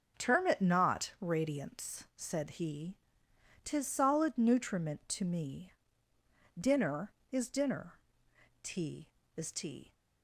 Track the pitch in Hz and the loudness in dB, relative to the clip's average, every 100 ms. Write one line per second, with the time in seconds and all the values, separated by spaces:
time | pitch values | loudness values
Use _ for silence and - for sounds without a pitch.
0 | _ _ - 330 370 - 185 180 175 107 | _ _ 2 4 4 2 4 6 4 2
1 | - - 175 160 160 143 143 - - - | -4 -8 -2 0 0 -4 -8 -12 -12 -12
2 | - - - 165 143 - 165 143 165 - | -16 -14 -6 -4 -6 -6 -6 -6 -10 -12
3 | _ _ _ _ _ - - 294 262 - | _ _ _ _ _ -18 -4 -4 -2 2
4 | 269 294 311 - 226 247 - 185 160 147 | 4 6 2 4 4 4 2 -2 -2 -6
5 | - - 180 175 143 147 185 _ _ _ | -8 -4 -2 -2 -4 -8 -14 _ _ _
6 | _ _ _ _ _ - 247 277 170 147 | _ _ _ _ _ -2 2 4 2 -2
7 | 208 _ _ 262 233 262 277 185 175 - | -6 _ _ -2 -2 0 0 -2 -8 -20
8 | _ _ _ _ _ _ - - 156 139 | _ _ _ _ _ _ -8 -6 -6 -8
9 | 156 _ _ - 160 - 165 135 - _ | -16 _ _ -10 -8 -8 -10 -12 -16 _
10 | _ _ | _ _